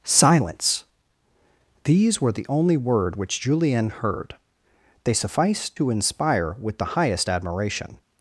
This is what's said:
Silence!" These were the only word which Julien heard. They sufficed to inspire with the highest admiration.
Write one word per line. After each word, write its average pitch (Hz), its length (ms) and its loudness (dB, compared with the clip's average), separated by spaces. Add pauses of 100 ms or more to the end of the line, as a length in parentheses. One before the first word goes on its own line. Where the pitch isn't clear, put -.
Silence!" - 800 2 (960)
These 202 380 4
were 127 100 2
the 107 180 -6
only 160 280 2
word 110 400 0
which 98 240 -6
Julien 131 500 0
heard. - 460 -6 (680)
They 120 100 0
sufficed - 640 -2
to 131 160 0
inspire 104 680 -2
with 107 200 -8
the - 180 -4
highest 123 320 0
admiration. 92 720 -4 (220)